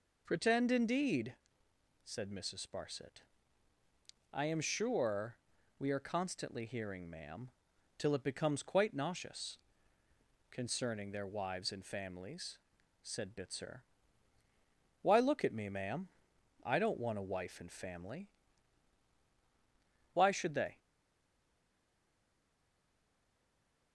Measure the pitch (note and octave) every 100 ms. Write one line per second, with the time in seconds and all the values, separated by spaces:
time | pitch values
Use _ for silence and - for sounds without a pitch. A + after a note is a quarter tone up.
0 | _ _ - E3+ A3+ A#3 A#3+ B3 A3+ C4
1 | C#4+ D3 A2 - _ _ _ _ _ _
2 | - - G2+ G2 - F#2+ - F#2+ D#2+ -
3 | - - - _ _ _ _ _ _ _
4 | - _ _ - D3+ D#3+ C#3+ - A3+ G#3+
5 | A#2 G2+ A2+ - _ _ _ _ C#3 C#3
6 | - E3+ F#3 - - A#2+ A2+ A#2+ G#2+ F#2
7 | F2 D#2+ D2 F2 B2+ _ _ _ _ -
8 | D3+ C#3+ C#3+ - D#3 C#3+ - F#3+ G#3+ C#3
9 | D3+ F3+ - - - - _ _ _ _
10 | _ _ _ _ _ - A#2+ - B2 A2
11 | G2+ G2+ G2 G#2 F#2+ F#2 F#2 G2 - G#2
12 | F#2+ F2+ F#2+ E3+ - - _ _ _ _
13 | - - G2 G#2 F2+ - - C3 _ _
14 | _ _ _ _ _ _ _ _ _ _
15 | D#3+ A3 B3+ D4 C3+ A2 G2+ G2 F#2+ C#3
16 | F#3+ _ _ _ _ _ - C#3+ A3 E3+
17 | A#2 G#2 F#2+ F#2 F2+ - F2 - F#2+ F2
18 | F2+ D3 G3+ _ _ _ _ _ _ _
19 | _ _ _ _ _ _ _ _ _ _
20 | _ E3+ G3 F#3+ F3 C#3 F2+ - _ _
21 | _ _ _ _ _ _ _ _ _ _
22 | _ _ _ _ _ _ _ _ _ _
23 | _ _ _ _ _ _ _ _ _